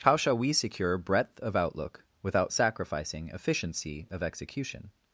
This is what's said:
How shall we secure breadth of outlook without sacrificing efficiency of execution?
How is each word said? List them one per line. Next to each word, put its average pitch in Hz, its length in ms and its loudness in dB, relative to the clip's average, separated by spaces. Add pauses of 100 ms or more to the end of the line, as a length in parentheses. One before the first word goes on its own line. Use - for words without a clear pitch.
How 139 160 8
shall 139 180 4
we 123 160 2
secure 95 460 0
breadth 95 440 0
of 104 140 -4
outlook - 520 -2 (140)
without 92 320 2
sacrificing 82 800 -2
efficiency 82 760 -4
of 87 140 -4
execution? - 680 -8 (220)